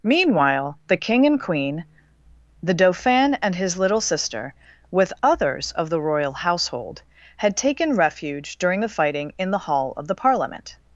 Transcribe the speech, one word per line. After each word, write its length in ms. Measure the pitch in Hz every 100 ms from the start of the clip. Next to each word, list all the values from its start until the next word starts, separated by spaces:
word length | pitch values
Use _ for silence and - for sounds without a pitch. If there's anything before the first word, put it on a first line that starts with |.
Meanwhile 760 | 208 320 370 180 139 135 139 156 -
the 100 | 180
King 300 | - 240 285
and 120 | 285
Queen, 460 | - 156 139 151 - _ _ _ _ - _ _
the 120 | 165
Dauphin 600 | 180 185 180 254 254 277 277
and 140 | 208
his 240 | 175 190 180
little 240 | 190 220
sister, 500 | 214 156 - 110 127 - - - _
with 220 | - - -
others 500 | 262 330 147 135 147
of 160 | - 160
the 120 | 165
royal 320 | 156 151 143
household, 680 | 135 175 175 - 120 107 - _ _ - -
had 180 | 208 202
taken 400 | 269 277 320 233
refuge 600 | 156 - 151 143 143 -
during 220 | 180 190
the 80 | 220
fighting 420 | - 151 143 147 -
in 120 | 190
the 80 | 196
hall 360 | - 143 131 -
of 100 | 147
the 80 |
Parliament. 600 | - 262 262 139 - - - _